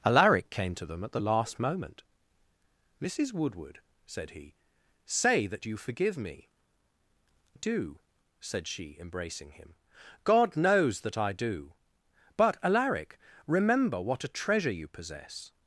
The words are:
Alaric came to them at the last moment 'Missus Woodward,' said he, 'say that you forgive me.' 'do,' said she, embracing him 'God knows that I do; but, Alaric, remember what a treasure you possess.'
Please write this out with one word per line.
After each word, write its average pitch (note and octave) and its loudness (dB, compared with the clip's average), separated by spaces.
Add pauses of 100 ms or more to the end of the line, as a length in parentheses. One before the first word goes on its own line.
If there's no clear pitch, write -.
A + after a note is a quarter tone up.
Alaric C3 6
came F#2 -2
to F2 -10
them E2 -8
at A2 -8
the A2+ -2
last A2 0
moment C#3 -4 (1000)
'Missus B3+ -2
Woodward,' G#2 -4 (260)
said - -8
he, D2 -16 (500)
'say A#3 2
that G2+ -8
you A2 -6
forgive F3 -2
me.' F#2 -10 (1040)
'do,' F#3 -4 (400)
said F2 -6
she, D2+ -10
embracing E2+ -8
him - -20 (500)
'God A3+ 4
knows E3+ 4
that G#2+ -4
I G#2 0
do; F2+ -6 (600)
but, G#3+ 4
Alaric, G3+ 0 (280)
remember G3+ 2
what A#2 -2
a D3 -10
treasure G3+ 0
you D#2+ -8
possess.' - -14 (140)